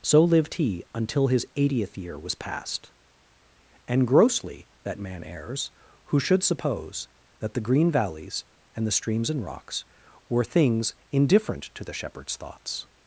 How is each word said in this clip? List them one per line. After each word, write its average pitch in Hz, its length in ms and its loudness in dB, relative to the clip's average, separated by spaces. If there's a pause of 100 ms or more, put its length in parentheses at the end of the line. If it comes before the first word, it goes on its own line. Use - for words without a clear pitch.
So 151 220 6
lived 165 320 4
he, 101 280 0 (100)
until 123 340 0
his 127 280 0
eightieth 135 420 0
year 87 200 -8
was 76 180 -8
past. - 560 -10 (960)
And 123 200 2
grossly 127 600 2 (160)
that 101 160 -8
man 92 240 -8
errs, 87 480 -10 (340)
who 143 140 2
should 185 240 2
suppose 101 640 -4 (320)
That 110 140 -6
the 113 80 0
green 143 300 4
valleys, 95 540 -2 (300)
and 113 120 -2
the 104 40 0
streams 113 380 -2
and 147 140 -2
rocks, - 420 -10 (440)
Were 120 140 2
things 117 520 2 (160)
indifferent 143 640 2
to - 80 -10
the 73 100 -10
Shepherd's - 420 -10
thoughts. - 520 -12 (180)